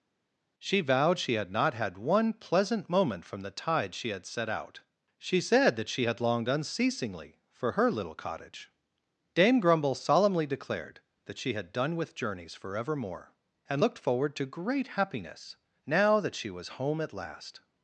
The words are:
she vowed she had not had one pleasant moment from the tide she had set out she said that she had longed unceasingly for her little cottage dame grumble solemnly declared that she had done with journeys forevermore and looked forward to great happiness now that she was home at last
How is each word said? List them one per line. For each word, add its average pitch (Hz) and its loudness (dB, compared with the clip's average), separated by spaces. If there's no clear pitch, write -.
she 196 2
vowed 147 4
she - 0
had 101 -2
not 123 2
had 101 -4
one 202 2
pleasant 196 0
moment 156 2
from 101 -10
the 98 -8
tide 123 -2
she - -6
had 98 -6
set 113 -4
out 87 -6
she - 0
said 226 4
that 110 -4
she 127 -2
had 113 0
longed 117 2
unceasingly 135 -2
for 117 -2
her 226 4
little 95 -4
cottage - -10
dame 226 6
grumble 160 4
solemnly 170 4
declared 107 -6
that - -12
she 131 -4
had 95 -6
done 143 0
with 165 -6
journeys 92 -6
forevermore 107 -6
and 143 2
looked - 2
forward 139 0
to 143 -4
great 208 -4
happiness - -6
now 208 4
that 139 -2
she - -6
was 90 -10
home 151 -2
at 156 -6
last 85 -12